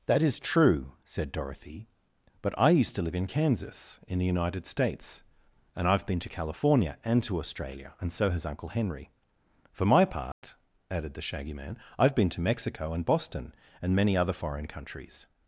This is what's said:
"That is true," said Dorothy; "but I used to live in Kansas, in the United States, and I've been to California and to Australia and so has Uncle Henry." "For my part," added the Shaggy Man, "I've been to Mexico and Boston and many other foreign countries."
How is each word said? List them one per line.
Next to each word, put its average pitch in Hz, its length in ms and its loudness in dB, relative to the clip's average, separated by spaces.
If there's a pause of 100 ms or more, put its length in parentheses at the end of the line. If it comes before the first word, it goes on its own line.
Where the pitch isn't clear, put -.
"That 139 160 4
is 147 160 2
true," 82 540 4 (120)
said 76 260 -4
Dorothy; 73 560 -8 (540)
"but - 160 -2
I 131 140 6
used 151 240 4
to 98 60 0
live 82 140 -2
in 92 120 -2
Kansas, 104 800 -2
in 92 120 -2
the 90 60 2
United 90 400 0
States, - 580 -4 (520)
and 90 120 0
I've 95 200 4
been 90 140 0
to - 80 -10
California 87 760 2
and 117 200 2
to 92 160 -2
Australia 67 600 -8
and 87 120 -4
so 101 180 2
has 87 160 0
Uncle 80 240 -6
Henry." 90 400 -4 (600)
"For - 140 -2
my 143 200 6
part," - 500 -10 (340)
added 78 240 -4
the 78 80 -10
Shaggy 73 320 -8
Man, 71 240 -10 (200)
"I've 135 180 4
been 95 160 4
to - 100 -6
Mexico 85 520 -2
and 85 120 -2
Boston 101 480 -2 (280)
and 92 140 2
many 98 200 4
other 90 180 2
foreign 73 340 -6
countries." - 600 -12 (200)